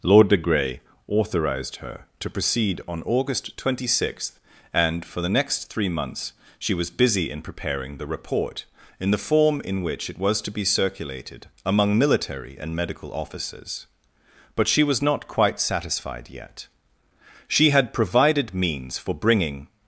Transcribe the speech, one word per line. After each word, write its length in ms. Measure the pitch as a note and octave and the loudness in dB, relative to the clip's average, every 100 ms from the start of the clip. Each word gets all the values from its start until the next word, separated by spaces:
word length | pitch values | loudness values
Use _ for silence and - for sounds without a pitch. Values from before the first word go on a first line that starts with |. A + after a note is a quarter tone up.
Lord 260 | F2 G#2 G2+ | 8 8 8
de 80 | G2 | 4
Grey 420 | E2 D2+ C2 B1+ _ _ - | 4 2 0 -6 _ _ -4
authorized 680 | G#2+ G#2 F2 D2+ C2+ C2+ - | -2 0 0 0 -2 -6 -10
her 280 | C2 - - _ | -12 -12 -16 _
to 80 | - | -8
proceed 500 | G2 - A#2+ G#2 F2+ - | -4 -2 0 0 -2 -6
on 160 | E2+ | -6
August 520 | D#2+ B2 C3 B2 - - | 0 0 0 -6 -8 -6
twenty 420 | C3+ B2+ B2 - | -4 -4 -2 -2
sixth, 400 | D2 - - _ _ - _ | -2 -4 -12 _ _ -20 _
and 320 | E2+ E2 E2+ | 0 0 -2
for 160 | - - | -6 -6
the 80 | F2 | 0
next 360 | A#2 C#3+ - | 0 0 -6
three 240 | - - G2 | -6 -4 -2
months 420 | D#2+ C2+ - - _ - _ | -2 -4 -8 -12 _ -20 _
she 160 | - | -2
was 160 | F2 E2+ | -2 -2
busy 400 | - B2 G2+ D#2 | 2 4 4 -2
in 120 | D2 | -4
preparing 560 | - - E2+ C#2 C2+ C#2 | -10 -8 -6 -6 -6 -8
the 100 | D2 | -6
Report 560 | D#2 - B2 D#2+ - - _ - _ | -6 -2 -2 -2 -6 -16 _ -20 _
in 100 | G2 | 0
the 60 | G2+ | 0
form 440 | - D#3 D3+ D3 | 2 4 4 2
in 220 | - F#2+ | -4 -2
which 260 | E2+ C#2+ - | -2 -4 -8
it 80 | - | -2
was 240 | G2 G#2 | 0 0
to 100 | - | -4
be 120 | G#2+ | -4
circulated 840 | G2 - G2 - D2 C2 - A#1 - _ | -2 0 -2 -2 -10 -10 -12 -16 -20 _
among 320 | F#2+ G2+ G2+ G#2+ | 0 2 4 4
military 600 | D3 A#2+ - C#2 A#1+ C#2 | 4 2 0 -8 -10 -10
and 160 | D#2+ E2 | -6 -4
medical 360 | F2 - D#2+ | -4 -6 -8
officers. 760 | - - - - - - - - _ _ _ _ _ _ | -6 -8 -8 -12 -12 -12 -14 -14 _ _ _ _ _ _
But 140 | - G#2+ | -2 2
she 160 | - | 4
was 160 | D3 C3+ | 4 4
not 260 | D3 C3+ - | 2 0 -2
quite 320 | - G#2 - | 2 2 2
satisfied 720 | - F2+ E2 - - A#1+ A#1+ | -2 -2 -4 -6 -6 -10 -12
yet. 380 | C2 G1+ - - _ _ _ _ _ - - _ | -14 -14 -18 -20 _ _ _ _ _ -20 -20 _
She 240 | - D#3 | 4 6
had 220 | C#3 A#2+ | 6 2
provided 600 | - G2+ A#2 D3 D3 A#2 | 0 4 6 6 4 -2
means 420 | F#2 F2+ C#2+ B1+ - | 0 0 -2 -8 -8
for 160 | - | -6
bringing 560 | D#2 A2 A2+ D#2+ C#2 C#2 _ | 0 4 4 2 -4 -12 _